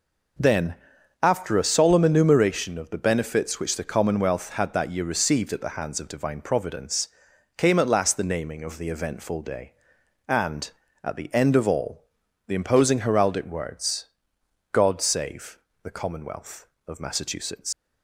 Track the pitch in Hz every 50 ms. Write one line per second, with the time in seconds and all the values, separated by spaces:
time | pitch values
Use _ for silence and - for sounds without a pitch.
0 | _ _ _ _ _ _ _ - 131 139 113 95 85 85 87 - _ _ _ _
1 | _ _ _ _ - 175 185 - - - 110 98 - - - - 156 170 180 175
2 | 170 160 156 156 160 160 151 127 107 98 95 - - 95 87 82 80 - - -
3 | - 92 110 120 113 - - 113 - - - - - - - - 90 - - 113
4 | 104 104 101 101 98 92 90 87 - - - - 101 90 - 92 78 - 87 90
5 | 87 85 82 - - - 156 123 98 - - - - - - 90 82 76 76 -
6 | 76 - - 76 - 76 73 73 - - 127 123 - 85 - - 67 - - -
7 | - - _ _ _ _ _ _ _ _ _ - - 170 180 180 143 123 117 101
8 | 92 - - - 95 90 92 85 80 78 78 78 78 80 76 78 85 82 80 78
9 | 82 78 69 67 - - 87 80 73 73 67 62 62 - _ _ _ _ _ _
10 | _ _ _ _ _ - 135 120 98 80 76 73 - - _ _ _ _ _ _
11 | - - - - 78 - - 120 127 139 135 135 113 107 85 69 60 - - -
12 | _ _ _ _ _ _ _ _ _ - 98 92 90 - 123 131 139 131 135 123
13 | 104 117 107 107 98 101 92 95 - 87 82 82 67 - - _ - - - -
14 | - _ _ _ _ _ _ _ _ _ _ _ _ _ - 117 101 98 95 90
15 | - - - 82 73 71 - - - - - _ _ _ _ _ _ 90 _ -
16 | - 92 82 78 76 - - - - - - - - _ _ _ _ - 80 -
17 | - 67 - - - - - - - - - - _ - - _ _ _ _ _